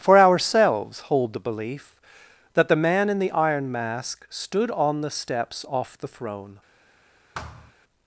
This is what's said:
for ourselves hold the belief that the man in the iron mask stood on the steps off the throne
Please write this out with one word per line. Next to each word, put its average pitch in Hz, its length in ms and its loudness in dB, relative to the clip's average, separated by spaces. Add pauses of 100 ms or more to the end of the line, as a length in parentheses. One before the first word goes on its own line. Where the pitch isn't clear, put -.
for 190 160 8
ourselves 180 840 4
hold 123 320 -2
the 113 60 -6
belief 113 540 -8 (600)
that 165 140 2
the 170 60 6
man 175 320 2
in 202 120 -2
the 190 100 -2
iron 151 420 -2
mask 117 600 -8
stood 226 400 -4
on 151 300 -2
the 151 100 -6
steps - 580 -6
off 127 320 -6
the 117 60 -10
throne 101 480 -12 (1500)